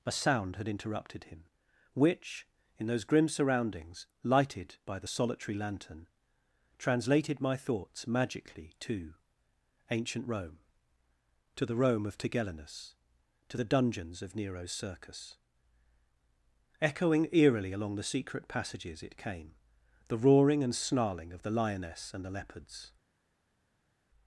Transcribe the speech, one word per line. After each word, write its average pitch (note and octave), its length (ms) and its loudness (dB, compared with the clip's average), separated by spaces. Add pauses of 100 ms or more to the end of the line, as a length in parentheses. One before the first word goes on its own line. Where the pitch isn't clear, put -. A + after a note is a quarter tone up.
A B2 80 -2
sound G#2+ 440 0
had G#2 120 -4
interrupted G#2 580 -6
him, E2 200 -18 (480)
which, - 540 0 (300)
in A2 100 -4
those A#2 160 0
grim D#3 260 6
surroundings, A#2 800 -2 (160)
lighted B2+ 600 2
by G2 140 -8
the F#2 100 -10
solitary A#2 520 -4
lantern, G2+ 500 -8 (720)
translated C3 640 2
my C3 160 0
thoughts - 500 -4
magically A#2 720 -2
to F2 340 -6 (800)
Ancient A#2 380 -4
Rome, F2+ 320 -6 (960)
to C3+ 100 -2
the A2+ 100 -4
Rome A#2 300 2
of G2+ 100 -6
Tigellinus, G2 760 -6 (540)
to A#2+ 100 -8
the A#2+ 80 -2
dungeons A2 580 0
of F#2+ 140 -10
Nero's F#2 380 -6
Circus. - 640 -12 (1400)
Echoing D#3 500 4
eerily A#2+ 400 8
along G2+ 240 -2
the G2+ 80 -4
secret - 460 -4
passages F#2 520 -6
it - 140 -14
came E2 400 -10 (520)
the A#2+ 100 -2
roaring C#3 460 8
and A#2+ 120 0
snarling F#2 580 -2
of F2 80 -14
the - 80 -4
lioness G2+ 640 -2
and F#2+ 100 -8
the F#2+ 60 -8
leopards. - 640 -12 (1400)